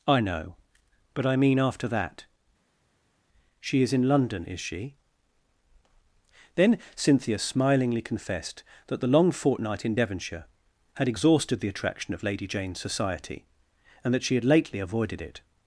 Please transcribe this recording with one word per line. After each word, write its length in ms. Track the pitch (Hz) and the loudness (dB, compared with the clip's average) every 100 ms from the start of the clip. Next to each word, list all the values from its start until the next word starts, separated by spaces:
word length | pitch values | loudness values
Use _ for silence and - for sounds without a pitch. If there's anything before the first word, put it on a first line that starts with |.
| - | 2
"I 120 | 135 | 2
know; 360 | 101 82 85 - _ _ _ _ _ | 2 -4 -8 -16 _ _ _ _ _
but 120 | - | -4
I 100 | 131 | 0
mean 240 | 131 139 135 | 4 4 4
after 280 | 131 - 120 | 0 -2 -4
that. 380 | 113 85 - - _ _ _ _ _ _ _ _ _ _ _ _ _ | -4 -4 -8 -20 _ _ _ _ _ _ _ _ _ _ _ _ _
She 200 | - 135 | -2 0
is 120 | 123 | 2
in 160 | 127 127 | 2 4
London, 360 | 143 120 95 | 2 2 -4
is 160 | 85 90 | -8 -10
she?" 340 | - 85 127 _ _ _ _ _ _ _ _ _ _ _ _ _ _ _ _ | -10 -10 -12 _ _ _ _ _ _ _ _ _ _ _ _ _ _ _ _
Then 240 | - 196 220 - | 4 4 4 -2
Cynthia 440 | - - 135 - 104 | -2 4 4 2 -4
smilingly 640 | - 131 135 139 123 117 | -2 0 2 4 2 -2
confessed 600 | - 107 - 87 - - _ - - | -4 -8 -6 -8 -8 -16 _ -20 -10
that 140 | 127 | -4
the 60 | 127 | 4
long 240 | 147 180 | 6 6
fortnight 540 | 147 147 123 110 101 | 4 0 0 -4 -4
in 100 | 117 | -2
Devonshire 540 | 107 110 92 - 85 - _ _ _ _ | 0 0 -2 -8 -12 -14 _ _ _ _
had 140 | - 127 | -2 -2
exhausted 520 | 107 156 156 - 117 | 2 4 4 2 -4
the 80 | 104 | -4
attraction 440 | - 95 - - | -4 -6 -6 -8
of 100 | 87 | -6
Lady 240 | 104 98 98 | -4 -4 -6
Jane's 340 | 104 95 85 | -6 -6 -8
society, 680 | 104 - 101 87 - - _ _ _ _ _ _ | -8 -4 -4 -6 -10 -14 _ _ _ _ _ _
and 80 | 127 | -2
that 100 | 123 | -2
she 120 | - | 0
had 100 | 127 | 0
lately 340 | 120 160 147 101 | 4 4 2 -8
avoided 420 | 92 113 107 87 | -4 -4 -4 -6
it. 200 | 80 - _ _ | -12 -14 _ _